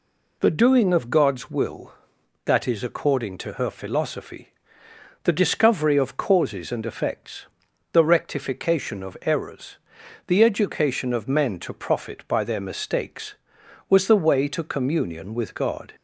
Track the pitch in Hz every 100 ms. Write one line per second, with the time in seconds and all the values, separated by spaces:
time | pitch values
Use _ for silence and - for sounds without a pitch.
0 | _ _ _ _ 185 156 247 262 196 175
1 | 120 160 143 131 - 143 101 82 123 -
2 | _ _ _ _ - 123 - 107 117 -
3 | 147 135 110 92 110 - 120 - 101 135
4 | 147 - - - - _ _ _ - -
5 | - _ - 151 180 - 226 185 151 143
6 | 131 - - 185 135 98 85 117 101 -
7 | 143 - - - - _ _ _ _ 165
8 | 156 165 - 139 - 127 - 165 - 101
9 | 95 90 - 147 82 82 - - _ -
10 | - - - 180 226 196 196 - 151 -
11 | 127 120 107 147 139 90 - - - 151
12 | - - - 117 107 107 95 - - 147
13 | 78 - - - _ _ - - _ 190
14 | 190 214 160 135 139 - 160 143 131 165
15 | 98 80 92 113 107 - 127 80 - -